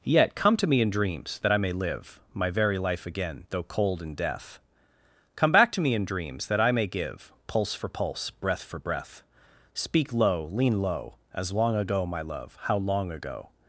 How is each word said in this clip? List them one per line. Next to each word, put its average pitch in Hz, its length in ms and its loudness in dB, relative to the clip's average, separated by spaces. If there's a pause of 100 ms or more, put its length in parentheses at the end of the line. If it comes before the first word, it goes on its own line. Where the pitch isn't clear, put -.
Yet 147 300 6
come 214 240 4
to 190 100 0
me 135 140 6
in 110 80 4
dreams, 95 540 -2
that 104 100 4
I 104 60 6
may 95 140 2
live 85 480 -4 (140)
My 92 160 -2
very 101 280 2
life 92 280 -2
again 85 440 -6
though 90 140 -2
cold 95 380 -2
in 78 140 -8
death: - 440 -6 (760)
Come 156 160 2
back 226 220 4
to 185 80 -2
me 135 120 2
in 104 120 0
dreams, 82 420 -6
that 104 140 0
I 123 100 4
may 117 160 2
give 78 460 -6 (140)
Pulse 107 280 -2
for - 140 -8
pulse, - 400 -6
breath - 340 -4
for 80 160 -10
breath: 76 440 -6 (500)
Speak - 400 -2
low, 95 340 2
lean 107 340 2
low, 78 340 -4 (180)
As 92 180 -4
long 110 240 2
ago, 98 300 0
my 85 160 -4
love, 76 400 -10
how 104 160 0
long 98 340 -2
ago! 67 380 -10 (180)